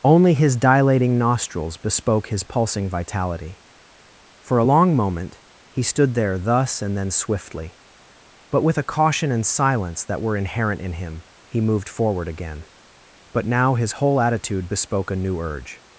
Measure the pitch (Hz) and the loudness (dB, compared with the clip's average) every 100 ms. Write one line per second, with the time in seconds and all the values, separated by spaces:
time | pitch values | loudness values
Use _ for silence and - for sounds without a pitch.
0 | 135 170 180 139 151 123 127 135 135 131 | 6 6 6 6 2 4 4 6 4 4
1 | 123 123 120 120 - 90 82 80 107 - | 2 2 2 0 -2 -6 -6 -6 -4 -2
2 | - 110 - 104 - 123 113 104 98 92 | 0 0 0 -6 -4 -2 -2 -2 -4 -4
3 | 87 101 92 82 80 95 - - - - | -4 -4 -4 -6 -10 -16 -20 -20 -20 -20
4 | - - - - - 123 117 147 180 143 | -20 -20 -20 -20 0 2 6 6 6 4
5 | 101 85 92 - - _ - - 123 - | 2 -2 -8 -14 -20 _ -10 -6 -2 2
6 | 139 123 104 92 95 123 131 - 104 101 | 2 2 0 -2 0 0 0 -4 -4 -4
7 | 98 - - 101 - 80 80 - - - | -4 -4 -4 -4 -6 -12 -12 -16 -20 -20
8 | - - - - - 147 160 156 143 - | -20 -20 -20 -20 -2 0 2 0 -2 0
9 | 156 147 156 117 110 - 135 127 90 82 | 0 2 0 0 -2 0 0 0 -2 -8
10 | - 87 110 104 98 120 110 98 90 82 | -6 -4 -2 -2 -2 -2 -2 -2 -6 -8
11 | 87 80 - - - 117 110 107 - - | -8 -10 -16 -20 -6 -2 0 0 -2 -2
12 | 110 92 85 82 85 78 80 - - - | -2 0 -4 -8 -10 -10 -16 -20 -20 -20
13 | - - - 120 110 123 127 123 113 - | -20 -20 -6 -4 0 2 2 2 -2 0
14 | 143 139 120 113 - 98 90 104 - 101 | 0 2 2 0 -2 -4 -4 -6 -2 -4
15 | 95 95 95 90 82 73 62 - - | -2 -4 -2 -4 -6 -8 -12 -20 -20